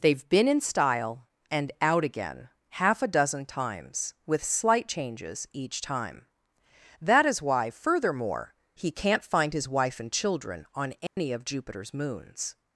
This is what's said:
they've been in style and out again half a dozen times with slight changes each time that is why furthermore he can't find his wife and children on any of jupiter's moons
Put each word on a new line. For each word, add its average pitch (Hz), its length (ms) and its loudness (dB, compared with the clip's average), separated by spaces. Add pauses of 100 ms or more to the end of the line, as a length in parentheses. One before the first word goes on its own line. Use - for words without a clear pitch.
they've 147 280 4
been 208 180 6
in 285 140 4
style 123 640 0 (240)
and 143 280 -2
out 160 240 4
again 95 460 -6 (260)
half 196 280 2
a 254 40 0
dozen 143 380 2
times 104 680 -6 (120)
with 156 160 0
slight - 460 2
changes 113 640 -8
each 135 300 -8
time 113 440 -6 (760)
that 240 240 6
is 262 160 0
why 131 280 0
furthermore 131 880 -2 (180)
he 170 180 -4
can't 202 340 0
find 151 260 2
his 151 160 -4
wife 131 320 0
and - 120 -8
children 131 640 -2
on 139 280 -4
any 165 320 -4
of 120 120 -6
jupiter's - 480 -8
moons 139 640 -8 (200)